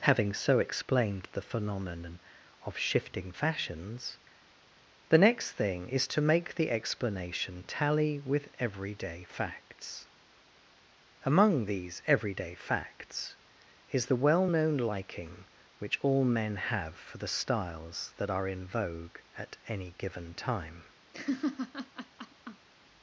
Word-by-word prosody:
Having 110 -8 +5
so - - +4
explained 105 -8 +1
the 100 - -4
phenomenon 95 -6 -5 0.5
of - - -7
shifting 90 0 0
fashions, 120 - -3 0.9
the 160 - +10
next 220 +6 +7
thing 95 -1 -2
is 135 +1 +2
to - - 0
make 160 +3 +3
the 160 -2 +1
explanation 95 -6 -2
tally 150 0 +2
with 145 +1 -1
everyday 100 -6 -5
facts. - - -7 1.2
Among 155 - +6
these 90 -3 -5
everyday 105 - +2
facts - - -4 0.6
is 125 -2 +1
the 130 0 +2
well 170 +6 +6
known 160 -4 +3
liking 95 -6 -4 0.3
which 105 - -1
all 135 -1 +4
men 115 -4 +2
have 95 -5 -2
for - - -14
the - - -4
styles 85 -1 -2
that 100 - -2
are 95 0 0
in 95 -1 -6
vogue 85 -2 -4 0.2
at - - -9
any 95 -5 -6
given 85 -3 -7
time. 85 -7 -5
105 Hz, 115 wpm, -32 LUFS, 90-135 Hz, 1.2 s, the